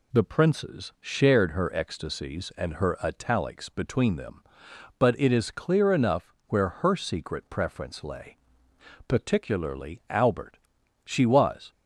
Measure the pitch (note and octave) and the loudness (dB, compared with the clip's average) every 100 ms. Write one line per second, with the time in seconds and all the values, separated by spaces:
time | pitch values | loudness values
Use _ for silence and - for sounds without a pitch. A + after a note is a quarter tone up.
0 | _ A#2+ G2 - D#3+ - - - - _ | _ 0 2 4 4 2 -8 -14 -16 _
1 | - - C#3 B2+ F2+ D#2+ F2 E2 D#2+ - | -12 2 4 6 4 0 -2 -2 -6 -8
2 | D#2 - C2+ D#2 - - F2 D#2 F#2 D#2 | -10 -8 -8 -8 -10 -6 -6 0 -2 0
3 | E2+ - - A2+ C2 - - - F#2 - | -4 -6 -2 -2 -2 -10 -12 -8 -4 0
4 | B2 D#2 A#1+ - _ _ - - - _ | 0 0 -8 -18 _ _ -20 -20 -20 _
5 | B2 A#2+ C#3 A#2+ - - - F#3+ G3+ F3+ | 2 4 2 2 -2 -10 -2 0 2 2
6 | A2 E2+ _ _ _ G#2 F#2+ - F3 G3 | 2 0 _ _ _ 0 0 0 0 0
7 | - F2+ - D2+ _ - E2+ - C2 - | -4 -8 -6 -12 _ -6 -4 -6 -12 -10
8 | D2+ C2+ - _ _ _ _ _ - - | -12 -12 -16 _ _ _ _ _ -20 -20
9 | - A#2+ - G#3 - F#2+ D#2 C2+ D2+ A2 | -2 -2 0 -2 0 -2 -2 -6 -10 -14
10 | _ G#2 A#2+ D2 - _ _ _ _ _ | _ 2 2 2 -12 _ _ _ _ _
11 | - - A#2+ C3+ F#2 - - _ | -8 2 4 6 4 -2 -18 _